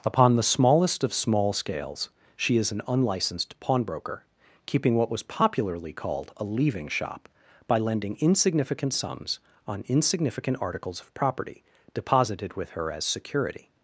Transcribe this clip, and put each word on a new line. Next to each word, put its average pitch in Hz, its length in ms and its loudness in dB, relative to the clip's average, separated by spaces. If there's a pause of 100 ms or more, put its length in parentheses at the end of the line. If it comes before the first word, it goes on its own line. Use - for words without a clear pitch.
Upon 123 320 6
the 117 80 4
smallest 151 600 4
of 123 100 -2
small 104 400 0
scales, 73 560 -6 (260)
she - 220 0
is 110 140 2
an 104 160 -4
unlicensed 110 720 -2
pawnbroker, 101 680 -2 (400)
keeping 131 300 2
what 117 160 2
was 113 100 -4
popularly 90 720 -2
called 76 440 -6
a - 60 -6
Leaving 107 440 -2
Shop, - 420 -8 (380)
by 113 100 2
lending 110 420 -2
insignificant 156 760 2
sums - 460 -6 (280)
on 101 200 -6
insignificant 139 720 0
articles 90 400 -6
of - 140 -20
property - 500 -2 (280)
deposited 107 600 2
with 90 160 -6
her 80 200 -4
as 78 140 -6
security. - 680 -4 (140)